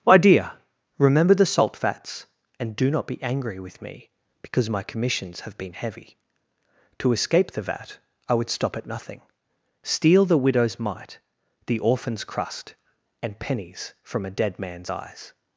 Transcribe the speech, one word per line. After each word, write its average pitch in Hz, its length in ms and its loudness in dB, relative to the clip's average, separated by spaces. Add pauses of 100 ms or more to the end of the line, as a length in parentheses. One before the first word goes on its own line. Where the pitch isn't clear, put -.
"My 190 140 10
dear, 160 360 6 (440)
remember 151 380 6
the 185 100 2
salt - 320 0
vats, - 480 -6 (340)
and 113 160 -6
do 127 140 0
not 143 160 -2
be - 160 -8
angry 123 380 -4
with 92 220 -14
me - 280 -14 (320)
because 113 280 -2
my 104 120 -2
commissions 110 600 -6
have - 160 -14
been 92 160 -10
heavy. - 440 -10 (840)
To 127 120 2
escape 165 400 0
the 110 100 -6
vat - 380 -8 (280)
I 127 60 0
would 117 160 0
stop - 260 -4
at 113 120 -10
nothing 113 340 -10 (600)
steal 185 420 6
the 175 120 4
widow's 123 420 2
mite, 107 400 -8 (480)
the 113 120 0
orphan's 117 440 0
crust, - 520 -8 (460)
and 107 180 -8
pennies 98 640 -6
from 104 220 -4
a 95 60 -6
dead 98 280 -2
man's 90 320 -8
eyes." - 460 -10 (220)